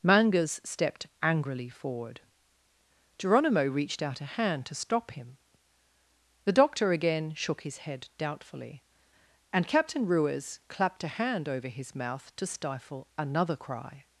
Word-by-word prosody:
Mangas 185 -4 +7
stepped - - -2 0.2
angrily 140 -6 +1
forward. 120 -2 -8 1.0
Geronimo 210 - +5
reached 145 +3 -2
out 145 -4 -3
a 145 - -9
hand 160 - -1
to 150 - -9
stop 230 - -1
him. 130 -2 -14 1.1
The 200 - +5
doctor 260 -6 +6
again 160 -2 +1
shook 160 0 -2
his 145 -3 -8
head 135 -4 -10
doubtfully, 150 -2 -7 0.7
and 185 -2 +3
Captain 310 -5 +3
Ruiz 155 -5 +1
clapped 185 -2 0
a 165 +6 -6
hand 225 -9 0
over 130 -2 -4
his 130 0 -10
mouth 130 +1 -7
to 190 - -3
stifle 135 -5 -7
another 160 +3 +1
cry. 135 +2 -11
155 Hz, 135 wpm, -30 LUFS, 135-185 Hz, 1.1 s, Mangas